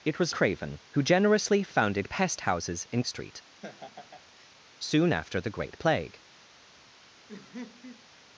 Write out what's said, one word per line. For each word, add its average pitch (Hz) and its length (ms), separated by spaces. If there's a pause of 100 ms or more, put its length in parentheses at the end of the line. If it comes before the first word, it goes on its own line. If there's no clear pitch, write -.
It 156 140
was 175 160
Craven 82 500 (100)
who 143 120
generously 202 600
founded 101 480
pest - 320
houses 87 520
in 120 120
Street, - 380 (1400)
soon 160 340
after 90 300
the 110 80
Great 85 280
Plague. 120 440 (2250)